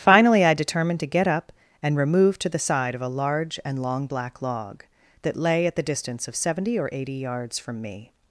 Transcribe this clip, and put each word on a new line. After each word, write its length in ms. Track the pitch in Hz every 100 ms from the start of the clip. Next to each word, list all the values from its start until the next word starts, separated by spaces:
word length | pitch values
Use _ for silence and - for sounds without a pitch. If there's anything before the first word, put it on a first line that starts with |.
Finally 420 | - 196 233 220
I 120 | 170
determined 440 | 156 151 170 165 170
to 40 |
get 220 | 143 170 196
up, 240 | 160 - _ _ _
and 120 | 147
remove 440 | 147 143 180 190 190
to 100 | 185
the 80 | 160
side 380 | - 143 127
of 80 | 123
a 40 | 127
large 520 | 131 139 151 160 -
and 200 | - 135
long 240 | 127 131 139
black 340 | 131 123 -
log, 420 | 131 120 101 101 - _ _ _
that 160 | 160 -
lay 300 | 165 165 175
at 80 |
the 80 | -
distance 440 | 156 139 - 120 -
of 80 |
seventy 440 | - 170 160 196 233
or 100 | 139
eighty 220 | 139 135
yards 460 | 135 131 123 120 -
from 200 | - 113
me. 320 | 110 98 113 _ _